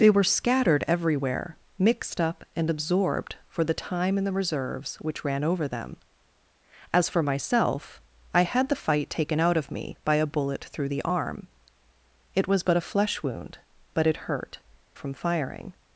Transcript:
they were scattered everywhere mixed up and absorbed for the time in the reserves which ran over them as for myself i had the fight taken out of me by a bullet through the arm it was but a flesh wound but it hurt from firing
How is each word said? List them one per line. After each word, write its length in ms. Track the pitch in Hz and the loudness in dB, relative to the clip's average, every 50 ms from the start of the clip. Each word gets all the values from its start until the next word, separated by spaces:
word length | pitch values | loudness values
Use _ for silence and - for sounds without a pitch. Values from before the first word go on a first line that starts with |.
they 160 | 208 214 196 | 10 8 8
were 60 | 202 190 | 8 4
scattered 600 | - - - - 240 254 262 254 - 151 139 - | 2 0 0 0 0 2 2 4 4 4 2 2
everywhere 720 | - 170 175 170 165 151 139 135 131 127 73 - - - _ _ _ _ | 0 0 2 2 0 2 2 0 -2 -2 -4 -6 -8 -12 _ _ _ _
mixed 420 | - 185 214 247 - - - - - | 2 4 4 4 2 -6 -8 -2 -2
up 240 | 170 160 170 - - _ _ | -2 -2 -2 -6 -16 _ _
and 160 | 165 160 156 | -2 0 0
absorbed 640 | 160 151 - - 175 190 196 156 139 143 - - - - - | 0 -2 -2 0 0 2 2 0 0 -2 -4 -6 -14 -16 -16
for 160 | _ - - 165 | _ -2 -2 0
the 120 | 156 160 | 0 0
time 420 | - - - 180 175 180 190 196 | -4 -4 -6 -4 -2 0 0 0
in 60 | 196 196 | 0 0
the 80 | 196 | 0
reserves 640 | 185 190 190 - 156 139 131 127 135 139 135 - - | -2 -2 -2 -2 -2 -2 -2 -4 -6 -6 -8 -10 -10
which 280 | - - 160 156 - - | -6 -6 -6 -6 -4 -4
ran 200 | 143 139 139 147 | -4 -2 0 0
over 240 | 160 185 180 156 | 0 0 0 -2
them 300 | 135 - 117 - 64 - - _ _ _ _ _ _ _ _ _ _ _ _ _ _ - - - - | -4 -4 -6 -8 -8 -12 -16 _ _ _ _ _ _ _ _ _ _ _ _ _ _ -20 -20 -8 0
as 160 | - 180 170 | 2 2 2
for 140 | - - 175 | 2 0 0
myself 800 | 151 143 139 139 - - 247 233 175 107 131 139 - - - - - _ _ _ - - - | 0 0 -2 -2 -2 0 2 2 2 2 0 -2 -6 -12 -20 -20 -20 _ _ _ -20 0 2
i 80 | 175 | 2
had 280 | 180 - - 247 269 262 | 2 4 2 0 2 2
the 60 | 277 | -2
fight 360 | - - - 151 151 139 - | -2 0 0 0 0 0 -2
taken 280 | - - 151 - 156 151 | -2 -2 -2 0 2 2
out 180 | 165 175 170 | 2 4 2
of 120 | 165 143 - | 2 0 -2
me 280 | - - - - - _ _ | -8 -8 -6 -8 -10 _ _
by 120 | 156 151 | 2 2
a 100 | 151 156 | 2 2
bullet 380 | 147 - 151 139 139 139 - - | 0 0 -2 -2 0 -4 -6 -8
through 240 | - - - 139 139 | -10 -6 -4 -4 -2
the 140 | 143 139 - | -2 -2 -2
arm 460 | - 180 170 127 - 76 - - _ _ _ _ _ _ _ _ _ _ _ _ _ _ _ _ _ _ | -2 -2 -2 -2 -4 -6 -8 -12 _ _ _ _ _ _ _ _ _ _ _ _ _ _ _ _ _ _
it 140 | 190 185 | -2 2
was 160 | 185 196 190 - | 2 0 2 2
but 140 | - 170 | 2 2
a 100 | 175 - | 2 0
flesh 340 | - - 196 208 208 - - | 0 0 0 0 0 -2 -4
wound 380 | - 135 117 87 85 - - - _ _ _ - - _ _ | -4 -6 -6 -6 -10 -12 -14 -18 _ _ _ -20 -20 _ _
but 140 | 165 156 | 2 2
it 180 | 160 156 - - | 2 0 0 -4
hurt 320 | - 151 127 - - - - _ - - _ _ _ | -4 -4 -4 -4 -10 -14 -18 _ -20 -20 _ _ _
from 220 | _ - - 139 135 | _ -10 -8 -8 -8
firing 600 | - - 175 175 165 139 131 - 50 - - - _ _ _ _ | -4 -2 -2 0 0 -2 -4 -6 -10 -12 -14 -14 _ _ _ _